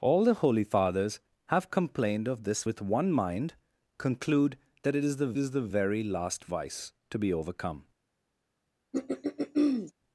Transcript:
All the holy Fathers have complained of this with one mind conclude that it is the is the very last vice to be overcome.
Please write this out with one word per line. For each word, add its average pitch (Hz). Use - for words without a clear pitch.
All 175
the 233
holy 120
Fathers 98
have 180
complained 110
of 123
this 101
with 113
one 117
mind 113
conclude 143
that 139
it 143
is 143
the 135
is 139
the 127
very 101
last 92
vice 78
to 117
be 101
overcome. 80